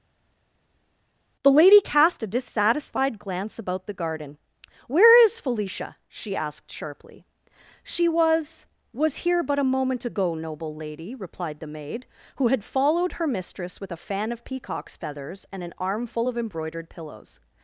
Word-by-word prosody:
The 275 - +9
lady 380 +8 +10
cast 310 -2 +4
a 220 - -3
dissatisfied 240 +3 0
glance 200 +3 -5
about 185 -2 -5
the 205 - -5
garden. 155 -5 -6 0.5
"Where 460 - +9
is 455 +2 +2
Felicia?" 215 - -4
she - - -7
asked - - -4
sharply. - - -11 0.6
"She 340 0 +1
was 320 -1 +1 0.3
was 300 +4 0
here 350 0 +1
but 285 0 0
a 280 - +2
moment 260 -1 0
ago, 190 -8 -1
noble 160 -1 -7
lady," 155 +8 -9
replied 175 - -7
the 155 -1 -9
maid, 155 - -8 0.3
who 255 -4 +2
had 245 -5 0
followed 330 +6 +1
her - - +1
mistress 185 -6 -3
with 195 -3 -8
a 170 - -10
fan 210 +3 -2
of 235 0 -10
peacock's 260 -1 -7
feathers 145 +6 -7
and 190 -2 -7
an 175 - -8
armful 230 +5 -2
of 245 -1 -2
embroidered 165 -6 -5
pillows. 160 -3 -9
225 Hz, 155 wpm, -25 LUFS, 175-280 Hz, 0.6 s, lady